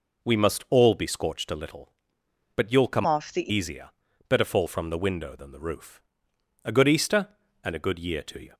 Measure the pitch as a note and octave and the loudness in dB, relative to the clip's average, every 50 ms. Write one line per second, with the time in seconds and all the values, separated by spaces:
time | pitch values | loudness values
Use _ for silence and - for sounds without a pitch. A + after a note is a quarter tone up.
0 | _ _ _ _ _ A#2+ A#2 G#2+ G#2 G2+ - - - _ C#3 B2+ A#2+ A#2 G2 - | _ _ _ _ _ 0 2 4 4 2 2 0 -4 _ 4 6 6 6 6 2
1 | E2 - - - - E2 D2+ - - - F2 D2+ D2+ C#2+ - - - _ _ _ | -4 -6 -4 -4 -4 -6 -4 -6 -8 -8 -8 -10 -10 -12 -14 -20 -20 _ _ _
2 | _ _ _ _ _ _ _ _ _ _ _ - A#2 G#2 B2 C3+ C3 - - A#2 | _ _ _ _ _ _ _ _ _ _ _ -4 -2 2 4 2 4 4 0 0
3 | G2 B2 D3+ D3+ - - - F3+ F3 - G3+ G#2 F2+ - C#2+ C2 C2+ - _ _ | 2 2 0 0 -2 -4 -6 -6 -4 -2 -2 -4 -2 -4 -10 -12 -14 -20 _ _
4 | _ _ _ _ _ _ - A2 G#2+ - - G#2 F2 - - F#2 E2 E2 E2+ E2+ | _ _ _ _ _ _ 0 0 0 2 0 0 0 0 -4 -6 -4 -4 -4 -2
5 | F#2+ G2 F#2 E2+ D2+ C#2 C2 C2+ C#2 C#2 C2 C#2 D2+ E2 D2+ - - - - _ | -2 -2 -2 -2 -8 -10 -14 -16 -18 -18 -16 -10 -8 -8 -8 -10 -12 -20 -20 _
6 | _ _ _ _ _ _ _ _ _ _ _ _ _ A#2+ A2 B2+ C3+ C#3+ D3+ D3 | _ _ _ _ _ _ _ _ _ _ _ _ _ 0 2 4 4 6 4 2
7 | - - - G#3 F#3+ - _ _ _ _ _ _ _ F#2+ E2 D#2 - G2 F2+ E2 | 0 0 0 0 0 -2 _ _ _ _ _ _ _ -6 -6 -4 -2 -4 -4 -2
8 | E2+ F2 E2 D2 - - - - - - - | -4 -6 -6 -6 -8 -10 -16 -16 -18 -16 -20